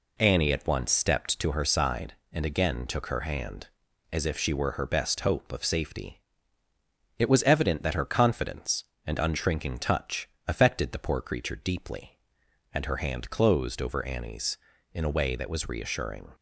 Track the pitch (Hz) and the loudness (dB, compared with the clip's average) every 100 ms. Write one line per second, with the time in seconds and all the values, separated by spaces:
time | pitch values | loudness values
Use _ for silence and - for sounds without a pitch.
0 | _ _ 107 90 73 69 - 69 60 - | _ _ 6 6 4 2 0 0 0 0
1 | - 69 - - 82 73 71 - 69 58 | 2 0 0 -2 0 0 0 2 0 -2
2 | - - _ 82 76 73 90 60 64 73 | -8 -14 _ -4 -2 0 0 0 -4 -6
3 | - 62 80 71 52 50 - _ _ _ | -4 -4 -2 -4 -6 -10 -16 _ _ _
4 | _ 82 76 73 - 71 69 - 69 76 | _ -2 -2 -2 -2 0 -2 -2 -2 -2
5 | - - - 82 - - - 85 76 - | -2 -2 0 0 -4 -6 -2 -2 -2 -8
6 | 50 - _ _ _ _ _ _ _ _ | -12 -16 _ _ _ _ _ _ _ _
7 | _ _ 117 135 - 151 120 78 80 85 | _ _ 4 6 6 4 4 2 0 -2
8 | 69 - 120 - - - - - - _ | 0 4 4 4 -4 -4 -4 -6 -6 _
9 | - 78 82 82 - 80 71 62 - 98 | -4 0 0 2 0 0 -4 -4 0 0
10 | - - - _ - - 127 - 65 - | -2 -10 -10 _ -6 4 4 4 -4 -4
11 | - 67 - 60 - 55 - 90 - - | -2 -2 -2 -6 -6 -6 -4 -4 -6 -10
12 | - _ _ _ _ _ _ 73 69 67 | -12 _ _ _ _ _ _ -6 -4 -2
13 | 71 62 - - 110 80 62 - 62 69 | -2 -4 -6 4 6 6 2 -4 -4 -4
14 | 64 64 57 55 - - _ _ _ 87 | -4 -6 -8 -6 -6 -6 _ _ _ -2
15 | 78 76 69 62 57 80 - 57 53 - | 0 2 0 -2 -4 -4 -4 -6 -6 -4
16 | 55 50 50 - | -4 -6 -14 -20